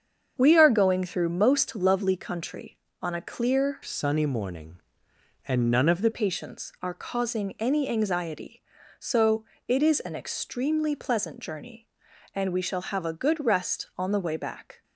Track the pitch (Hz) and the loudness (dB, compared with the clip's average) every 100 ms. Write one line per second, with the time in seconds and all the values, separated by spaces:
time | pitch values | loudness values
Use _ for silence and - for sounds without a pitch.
0 | _ _ _ - 269 330 311 214 190 185 | _ _ _ 2 6 8 8 8 4 4
1 | 185 185 170 175 220 285 - - 185 190 | 0 0 0 4 4 4 0 0 2 2
2 | 190 185 - 175 - - - _ _ _ | 2 -2 -4 -6 -6 -10 -14 _ _ _
3 | 175 170 - - 240 269 277 277 - - | -6 -6 -8 -4 0 2 0 -4 -10 -4
4 | 143 151 151 123 98 85 80 87 _ _ | 0 2 0 0 -2 -6 -12 -18 _ _
5 | _ _ _ _ - 127 120 120 143 175 | _ _ _ _ -2 0 4 4 4 2
6 | 220 226 208 - 151 - - _ 180 180 | 0 0 -2 -2 -10 -12 -16 _ -8 -8
7 | - 240 240 220 202 - 233 302 277 226 | -6 -4 -2 -2 -6 -4 -2 0 0 -2
8 | 208 180 170 156 - - _ _ - _ | 0 -2 -4 -8 -12 -16 _ _ -20 _
9 | - 233 220 220 _ _ - 254 302 302 | -2 2 4 2 _ _ -2 2 4 2
10 | 180 151 - - - 240 277 311 302 285 | -2 -8 -8 -8 -8 -4 0 0 0 -4
11 | - 233 - - - 156 - - _ _ | -2 -2 -2 -10 -10 -10 -12 -18 _ _
12 | _ - - 196 190 180 180 185 - 196 | _ -20 -10 -4 0 0 -2 -4 -2 -4
13 | 165 160 269 320 254 185 - - - - | -4 0 0 2 2 0 0 -8 -8 -6
14 | 190 202 175 156 135 - - - _ | -2 0 -2 -4 -6 -8 -18 -20 _